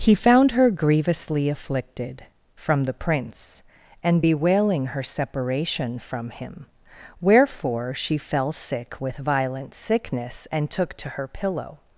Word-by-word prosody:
He 215 Hz, -2 st, +7 dB
found 250 Hz, +4 st, +7 dB
her 250 Hz, 0 st, +6 dB
grievously 155 Hz, -3 st, +1 dB
afflicted 130 Hz, -3 st, -5 dB, 0.3 s
from 145 Hz, -4 st, 0 dB
the 130 Hz, -, -3 dB
Prince 150 Hz, -6 st, -3 dB, 0.4 s
and 170 Hz, -1 st, +3 dB
bewailing 165 Hz, 0 st, +3 dB
her 135 Hz, 0 st, -5 dB
separation 130 Hz, -1 st, -3 dB
from 120 Hz, +1 st, -8 dB
him; -, -, -13 dB, 0.5 s
wherefore 165 Hz, -, +4 dB
she 155 Hz, +3 st, -1 dB
fell 145 Hz, 0 st, -2 dB
sick 120 Hz, -5 st, -6 dB
with 130 Hz, 0 st, -5 dB
violent 135 Hz, -1 st, -2 dB
sickness 125 Hz, -, -2 dB
and 150 Hz, -1 st, -1 dB
took 180 Hz, -3 st, -3 dB
to 145 Hz, -, -7 dB
her 135 Hz, 0 st, -7 dB
pillow. 160 Hz, -2 st, -6 dB
145 Hz, 130 wpm, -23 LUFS, 130-170 Hz, 0.5 s, He